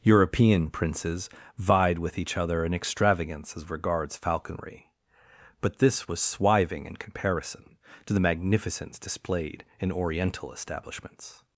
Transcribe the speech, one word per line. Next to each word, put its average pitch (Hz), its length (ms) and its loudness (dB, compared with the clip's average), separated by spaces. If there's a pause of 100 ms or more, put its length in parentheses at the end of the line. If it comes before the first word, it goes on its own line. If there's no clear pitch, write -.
European 101 680 6
princes 85 580 -4 (300)
vied 92 400 4
with 82 180 -4
each 87 180 -6
other 85 300 0
in 85 80 0
extravagance 85 800 0
as 80 140 -12
regards 82 480 -4
falconry; - 760 -6 (720)
but - 160 -2
this - 320 2
was 85 140 -4
swiving 95 640 2
in - 100 -12
comparison - 800 -6 (280)
to - 80 -2
the 98 100 4
magnificence 87 760 -2
displayed - 680 -6 (160)
in 92 100 -2
oriental 87 640 -4
establishments. - 920 -14 (140)